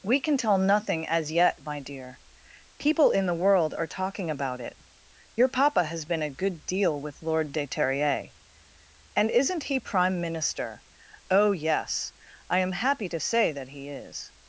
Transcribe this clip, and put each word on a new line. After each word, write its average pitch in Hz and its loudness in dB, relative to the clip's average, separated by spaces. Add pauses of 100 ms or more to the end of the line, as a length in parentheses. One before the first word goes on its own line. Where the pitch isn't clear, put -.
"We 233 2
can 294 0
tell 214 2
nothing 190 2
as 160 -2
yet, 165 2
my 147 -6
dear. 135 -12 (600)
People 294 4
in 196 2
the 175 0
world 170 4
are 165 -2
talking 185 -4
about 135 -4
it. 120 -10 (600)
Your 247 4
papa 254 2
has 160 -6
been 160 -2
a 147 -4
good 175 -4
deal 185 0
with 147 -8
Lord 160 0
De 143 -2
Terrier." 135 0 (840)
"And 214 2
isn't 277 2
he 269 -2
prime 185 0
minister?" 151 -4 (480)
"Oh, 202 4
yes; 156 -2 (360)
I 185 2
am 185 0
happy 202 -2
to 160 -4
say 214 0
that 139 -8
he 139 -12
is." 113 -12 (160)